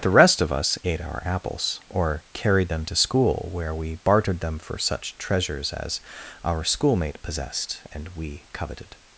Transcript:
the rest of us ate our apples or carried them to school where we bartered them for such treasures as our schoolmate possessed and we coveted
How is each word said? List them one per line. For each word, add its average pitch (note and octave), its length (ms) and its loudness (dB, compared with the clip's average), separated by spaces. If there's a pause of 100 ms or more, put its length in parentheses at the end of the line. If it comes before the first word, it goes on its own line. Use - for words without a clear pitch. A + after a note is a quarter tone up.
the G2 80 2
rest C#3+ 320 8
of E2 100 2
us C#2 320 -2
ate E2 160 0
our D2+ 260 -8
apples - 640 -4
or D#2+ 360 0 (100)
carried F#2+ 380 2
them D#2+ 160 -2
to E2 100 -6
school - 560 2
where E2 240 -4
we D#2+ 220 -4
bartered G2 420 4
them D#2+ 180 -2
for - 200 -8
such - 400 -4
treasures D#2+ 560 -2
as - 260 -6 (460)
our E2 180 0
schoolmate F2 580 0
possessed - 600 -8 (100)
and D#2 240 -10
we D2+ 380 -8
coveted - 420 -10 (240)